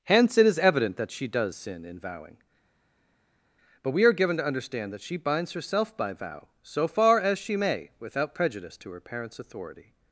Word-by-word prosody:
Hence 235 +5 +5
it 225 - +9
is 210 -7 +4
evident 115 - +3
that - - -5
she 135 - -6
does 110 -6 -3
sin 90 -4 -12
in 85 +1 -14
vowing. - - -13 1.4
But 135 - -3
we 195 +9 +2
are 235 - +9
given 185 -5 0
to 150 - -2
understand 130 -6 -5
that 105 -1 -12
she 175 - -7
binds 160 +1 -3
herself 215 +5 -3
by 100 - -4
vow, - - -13
so 155 +3 -2
far 225 +6 +5
as 195 0 0
she 200 +2 -5
may, 200 -2 -2
without 145 +2 -5
prejudice 105 - -4
to 100 - -15
her 90 -1 -13
parents' 115 +4 -11
authority. - - -14
150 Hz, 195 wpm, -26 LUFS, -, 1.4 s, it